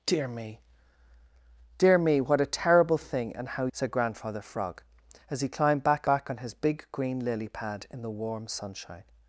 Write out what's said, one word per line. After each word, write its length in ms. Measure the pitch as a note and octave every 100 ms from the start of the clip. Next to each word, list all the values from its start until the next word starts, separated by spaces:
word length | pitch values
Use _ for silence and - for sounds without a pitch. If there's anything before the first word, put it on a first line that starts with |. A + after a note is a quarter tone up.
| -
"Dear 200 | E3 B2+
me! 360 | A#2 A2 G#2+ _ _ _ _ - - - - - - - -
Dear 220 | F#3 F3+
me! 220 | E3 D3
What 200 | C3 C#3+
a 180 | C#3 -
terrible 380 | E3+ F3 E3 D#3+
thing 380 | - C3+ A2+
and 120 | - B2+
how," 200 | - C3
said 180 | - B2+
Grandfather 520 | B2+ A#2 G#2+ A2+ G#2
Frog, 420 | - A#2 F#2 - _ _ _ - -
as 140 | C3+
he 60 | C3+
climbed 340 | - D3 D3
back 260 | D3 D3
back 280 | - C#3 -
on 100 | A#2+
his 140 | B2
big 320 | - D3+ D3+ -
green 300 | - C3 B2+
lily 260 | A#2+ A2 A2
pad 400 | - A2 G#2 -
in 120 | B2+
the 100 | A2+
warm 380 | G#2+ A2+ A2 A2
sunshine. 560 | - G2+ F#2+ - F2 - _